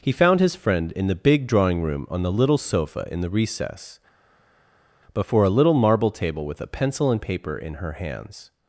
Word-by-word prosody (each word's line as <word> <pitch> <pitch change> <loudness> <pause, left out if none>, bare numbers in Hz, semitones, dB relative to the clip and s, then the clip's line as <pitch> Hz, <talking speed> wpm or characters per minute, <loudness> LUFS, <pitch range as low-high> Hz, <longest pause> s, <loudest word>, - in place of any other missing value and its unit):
He 135 - 0
found 175 +8 +5
his 180 -2 +3
friend 90 - -1
in 95 - -3
the 95 0 0
big 140 - +3
drawing 95 -8 +2
room 70 -3 -4
on 90 0 -4
the 90 - -1
little 130 +9 +3
sofa 85 - -3
in 85 - -5
the 90 - -4
recess, 110 +3 -4 1.1
before 110 - +2
a 95 - +5
little 145 - +5
marble 110 -4 +4
table 80 -5 -5
with 75 - -9
a - - -7
pencil 135 0 -1
and 110 -3 0
paper 90 -6 -6
in 80 -2 -10
her - - -8
hands. - - -11
105 Hz, 200 wpm, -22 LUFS, 85-135 Hz, 1.1 s, found